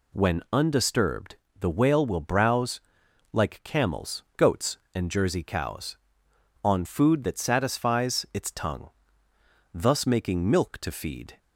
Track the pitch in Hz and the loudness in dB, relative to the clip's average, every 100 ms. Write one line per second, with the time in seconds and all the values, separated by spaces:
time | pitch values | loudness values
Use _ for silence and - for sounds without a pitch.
0 | _ - 95 85 - 127 160 131 - 131 | _ 0 2 0 0 0 2 2 0 0
1 | 90 58 95 - _ - 92 82 131 147 | 0 -2 -12 -20 _ -6 -4 2 2 2
2 | 135 87 73 95 110 123 123 - _ _ | 2 -2 0 2 4 2 -2 -8 _ _
3 | _ _ _ 113 101 - - 151 113 64 | _ _ _ 0 0 -2 -4 0 0 -2
4 | - - _ - 143 - - - _ 95 | -8 -12 _ 4 4 4 -6 -8 _ -4
5 | 87 101 95 87 82 87 64 - - - | -2 0 0 -2 -4 -4 -4 -8 -14 -16
6 | _ _ _ _ _ _ 104 95 85 - | _ _ _ _ _ _ 0 0 -2 2
7 | 147 160 107 - - 123 127 - 120 120 | 4 4 -2 -4 -2 0 -2 -2 0 0
8 | 123 - - 101 - - 85 65 - _ | 0 -4 -6 -8 -8 -6 -6 -6 -12 _
9 | _ _ _ _ _ _ _ 87 113 143 | _ _ _ _ _ _ _ 0 2 2
10 | - 120 - 87 92 170 135 - - - | 2 0 0 0 2 2 0 -6 -10 -8
11 | 80 64 58 - _ | -8 -8 -14 -20 _